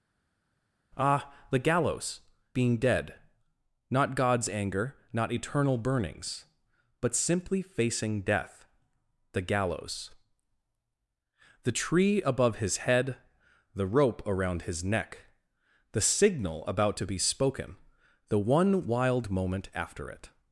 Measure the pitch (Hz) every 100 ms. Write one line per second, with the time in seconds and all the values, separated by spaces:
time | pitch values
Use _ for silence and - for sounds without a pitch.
0 | _ _ _ _ _ _ _ _ _ -
1 | 139 139 - - - 131 151 170 127 67
2 | - - _ _ _ 127 123 117 123 92
3 | 73 - _ _ _ _ _ _ _ 127
4 | 139 135 127 123 117 104 101 95 123 -
5 | _ 113 113 120 - 143 139 127 117 131
6 | 87 - - - - _ _ _ _ _
7 | 120 - - 175 180 190 185 - 117 -
8 | 110 107 98 101 - - - _ _ _
9 | _ _ _ 104 90 101 95 80 - -
10 | - - _ _ _ _ _ _ _ _
11 | _ _ _ _ - _ 123 - - 170
12 | 196 202 143 131 123 107 101 - - 127
13 | 131 123 _ _ _ _ _ 98 95 123
14 | 135 - 107 95 92 87 90 82 92 107
15 | - - - _ _ _ _ _ _ 113
16 | - - 208 165 92 80 - 98 104 -
17 | 98 95 - - 135 - 73 82 - _
18 | _ _ _ 107 101 147 196 190 110 120
19 | 127 127 110 95 92 95 - 90 82 -
20 | 69 - - _ _